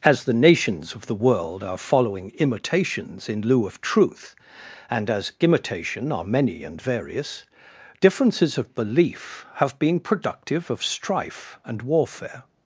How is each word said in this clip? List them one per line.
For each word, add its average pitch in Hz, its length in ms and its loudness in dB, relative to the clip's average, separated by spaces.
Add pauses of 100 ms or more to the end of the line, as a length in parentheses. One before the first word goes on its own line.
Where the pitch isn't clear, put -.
As 147 200 4
the 127 100 0
nations 117 600 4
of 110 100 -16
the 117 80 -4
world 98 500 0
are 92 140 -6
following 101 640 0
imitations 123 880 -2
in 107 140 -4
lieu 117 240 2
of - 140 -12
truth - 540 0 (540)
and 113 220 -2
as 101 280 -4
imitation 143 720 0
are 90 120 -4
many 113 400 0
and 80 180 -12
various, 120 640 -6 (560)
differences 190 580 4
of - 160 -4
belief - 720 -2 (100)
have 139 220 0
been 165 220 2
productive - 720 -4
of 110 120 -4
strife - 800 -6
and 113 200 -8
warfare. 139 600 -2 (200)